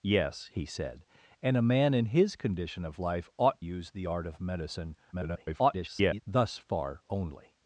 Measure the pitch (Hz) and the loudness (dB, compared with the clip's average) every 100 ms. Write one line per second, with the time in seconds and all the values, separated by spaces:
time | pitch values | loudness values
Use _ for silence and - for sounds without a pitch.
0 | 98 101 71 - - - 73 - 69 62 | 4 4 2 -4 -10 -8 -6 -6 -8 -8
1 | _ _ _ _ 131 127 117 127 143 127 | _ _ _ _ 0 4 4 4 4 2
2 | 110 139 202 - 120 90 85 - 82 87 | 2 4 2 2 -2 -2 -4 -6 -8 -4
3 | 90 87 - - 120 - 85 90 85 101 | -2 -2 -4 2 2 2 -8 -8 -8 -8
4 | 90 85 82 78 90 90 76 - 80 80 | -4 -4 -4 -6 -6 -4 -6 -8 -10 -12
5 | _ 90 82 85 - 78 131 92 82 - | _ -6 -6 -6 -6 2 2 2 -8 2
6 | 95 95 - 117 113 - _ 87 69 71 | 4 4 0 2 2 -2 _ -4 -2 -8
7 | _ 101 85 69 - _ | _ -4 -4 -6 -18 _